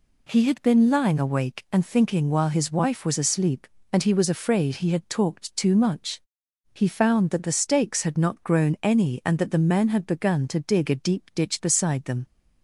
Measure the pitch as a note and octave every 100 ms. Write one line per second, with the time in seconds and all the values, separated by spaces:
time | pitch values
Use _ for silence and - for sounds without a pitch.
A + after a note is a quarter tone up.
0 | _ _ - A#3 A#3+ C4 A#3+ A#3 A#3 C#4+
1 | B3 D3+ C3+ C#3 B2+ - _ G3 F3 A#3+
2 | A3 F#3 D3 D#3 D#3 D#3+ D3+ D#3 C4 B3+
3 | D#3+ D3+ C#3+ - F#3 C3+ - - _ G3
4 | G#3 G3 F3+ E3+ - A3+ C#3+ C3+ F3 F3
5 | _ - F#3 - - - F#3+ G3 A#3 -
6 | - - _ _ _ _ _ - G3 -
7 | A3+ A3+ F3+ E3+ F3 - - C#4+ G#3+ -
8 | E3+ D#3 E3+ - - E3 D3+ D#3 G3+ A3+
9 | D#3+ B2 - E3 F3+ E3 E3 F#3 A3 G#3+
10 | E3+ E3 G3+ D#3+ C3+ E3 - G3+ D3 C#3
11 | - F#3+ _ - D#3 - - - F3 C#3
12 | - B2 B2 _ _ _